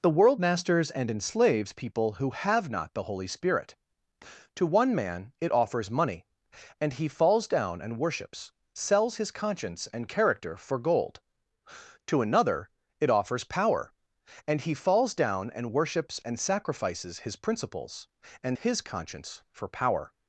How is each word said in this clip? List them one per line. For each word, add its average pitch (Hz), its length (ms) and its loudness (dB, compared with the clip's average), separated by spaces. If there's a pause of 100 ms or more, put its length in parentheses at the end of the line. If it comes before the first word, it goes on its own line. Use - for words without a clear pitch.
The 160 140 4
world 214 240 6
masters 175 520 2
and 123 200 -2
enslaves 113 640 2
people 110 400 -2
who 131 180 -2
have 202 380 0
not 90 240 -6
the 101 100 -4
Holy 95 240 -6
Spirit. - 480 -4 (800)
To 180 100 2
one 220 300 4
man 98 460 -2
it 165 100 0
offers 117 400 2
money, 117 340 0 (540)
and 151 140 0
he 147 160 -4
falls 202 400 4
down 95 320 0
and 113 180 -8
worships; - 540 -6 (200)
sells 220 440 2
his 214 160 -4
conscience 180 560 -6
and 117 180 -6
character 113 500 0
for 135 220 -4
gold. 139 400 0 (880)
To 147 140 4
another 113 480 2 (320)
it 135 100 4
offers 113 320 2
power, 180 500 -2 (540)
and 151 140 0
he 160 120 -4
falls 208 420 2
down 104 360 0
and 120 220 -6
worships 156 500 -2
and 120 160 -6
sacrifices 101 800 -4
his 107 160 -8
principles - 720 -6 (340)
and 127 160 -2
his 226 300 0
conscience - 680 -10
for - 180 -10
power. 98 460 0 (140)